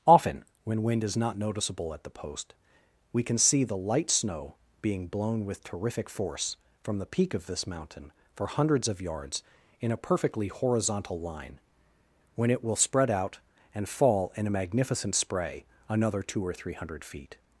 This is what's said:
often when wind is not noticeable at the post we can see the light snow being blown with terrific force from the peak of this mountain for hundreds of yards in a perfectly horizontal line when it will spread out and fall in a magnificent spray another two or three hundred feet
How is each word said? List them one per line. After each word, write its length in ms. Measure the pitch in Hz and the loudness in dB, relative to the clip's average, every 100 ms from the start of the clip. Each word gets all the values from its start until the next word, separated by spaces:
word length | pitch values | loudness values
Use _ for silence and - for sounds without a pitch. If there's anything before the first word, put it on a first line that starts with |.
| - | 10
often 380 | 165 - - - _ | 8 8 -6 -14 _
when 180 | 110 110 | -2 0
wind 220 | 113 117 | 2 2
is 120 | 107 | 2
not 220 | 104 117 98 | 0 0 0
noticeable 560 | 107 104 - 92 82 | -2 -2 -4 -4 -6
at 100 | 76 | -6
the 60 | - | -12
post 460 | - 76 69 - - _ _ _ _ _ | -12 -10 -10 -14 -20 _ _ _ _ _
we 80 | 120 | -2
can 160 | 117 117 | 0 4
see 260 | - 143 | 4 4
the 140 | 120 98 | 2 -2
light 320 | 95 127 160 | 0 0 2
snow 460 | - 110 80 71 - _ _ | 0 0 -4 -8 -14 _ _
being 260 | 110 95 87 | -2 -2 -4
blown 380 | 104 107 113 | -2 -2 -2
with 180 | 98 92 | -4 -8
terrific 460 | - 87 113 - 104 | -8 -4 -4 -2 -6
force 480 | - 92 69 - - _ _ | -4 -6 -4 -6 -8 _ _
from 160 | - 101 | -6 -4
the 80 | |
peak 300 | 92 - 185 | -2 0 0
of 100 | 98 | 0
this 220 | - 87 - | -4 -6 -6
mountain 440 | 85 78 - 71 _ _ | -8 -10 -14 -18 _ _
for 120 | - 101 | -6 -4
hundreds 400 | - 151 143 113 | 2 4 4 2
of 140 | 92 | -4
yards 420 | 90 78 69 - _ - _ _ | -4 -6 -6 -10 _ -20 _ _
in 120 | 117 | -2
a 60 | 113 | -2
perfectly 500 | - 180 - 113 101 | 2 2 2 -2 -4
horizontal 720 | - 127 120 101 104 - 87 | 0 2 2 2 -2 -4 -6
line 400 | 85 78 67 69 _ _ _ _ _ _ _ | -6 -8 -12 -16 _ _ _ _ _ _ _
when 160 | - 117 | 0 2
it 140 | 123 | 2
will 140 | 113 104 | 0 0
spread 340 | - 135 131 | 2 4 4
out 280 | 101 95 - _ _ _ | 2 0 -6 _ _ _
and 120 | 107 101 | -6 -6
fall 440 | - 135 101 92 | 4 6 6 0
in 120 | - 104 | -2 0
a 80 | |
magnificent 580 | 101 95 117 131 123 104 | 0 0 0 0 -2 0
spray 520 | 92 - 95 82 69 - _ - | -2 0 -2 -2 -6 -16 _ -2
another 360 | 110 110 101 | 0 2 0
two 200 | - 107 | -4 -4
or 100 | 90 | -4
three 200 | 85 90 | -6 -8
hundred 320 | - 82 78 | -8 -10 -10
feet 320 | - 76 69 - _ _ | -12 -16 -16 -20 _ _